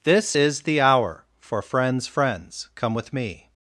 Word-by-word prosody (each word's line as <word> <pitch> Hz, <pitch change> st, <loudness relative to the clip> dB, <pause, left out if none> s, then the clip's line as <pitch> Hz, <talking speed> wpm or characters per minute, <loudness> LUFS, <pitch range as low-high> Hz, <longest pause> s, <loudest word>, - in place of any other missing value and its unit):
This 205 Hz, +4 st, +4 dB
is 145 Hz, 0 st, +2 dB
the 155 Hz, -1 st, +1 dB
hour 135 Hz, -2 st, +4 dB
for -, -, -5 dB
friends 130 Hz, -1 st, -1 dB
friends. 125 Hz, -, -3 dB
Come 115 Hz, -2 st, -3 dB
with 115 Hz, +3 st, -6 dB
me. 120 Hz, -10 st, -7 dB
135 Hz, 165 wpm, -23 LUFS, 120-145 Hz, -, This